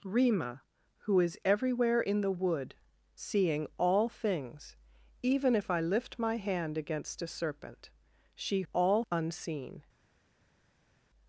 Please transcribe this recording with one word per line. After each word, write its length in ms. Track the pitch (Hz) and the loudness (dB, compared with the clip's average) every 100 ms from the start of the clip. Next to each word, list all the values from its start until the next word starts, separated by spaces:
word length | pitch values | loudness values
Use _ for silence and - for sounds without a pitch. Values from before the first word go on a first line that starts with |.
Rima, 600 | 196 220 254 208 123 123 _ _ _ _ | 0 2 4 2 -2 -6 _ _ _ _
who 200 | - 190 | 2 4
is 200 | 175 - | 4 0
everywhere 560 | 190 208 254 240 233 240 | 0 2 2 2 2 2
in 200 | - 208 | 2 0
the 100 | 196 | 0
wood, 440 | 180 185 151 131 - _ _ _ | 0 0 0 -4 -12 _ _ _
seeing 520 | - - 208 180 151 156 - | -14 -2 2 2 0 -4 0
all 320 | 180 190 233 | 2 4 2
things, 680 | - 214 175 127 147 - - - - - _ | -2 -2 -2 -4 -12 -18 -20 -20 -20 -20 _
even 320 | 247 269 262 | 0 2 4
if 140 | 226 202 | 2 0
I 120 | 175 | 0
lift 380 | 165 208 - - | 2 0 -2 -4
my 180 | 226 226 | -2 -2
hand 400 | 196 185 160 156 | -2 -2 -2 -4
against 440 | 147 156 - - | -4 -4 -4 -8
a 40 | 165 | -8
serpent, 640 | - 160 143 120 120 - _ _ _ _ | -4 -4 -6 -14 -16 -20 _ _ _ _
she 280 | - - 196 180 | -12 -2 -2 0
all 320 | 175 180 214 240 | 0 2 2 0
unseen." 720 | 170 160 - - 151 127 - - _ _ _ _ _ _ _ _ _ _ _ _ _ | -2 -2 -6 -6 -6 -8 -14 -18 _ _ _ _ _ _ _ _ _ _ _ _ _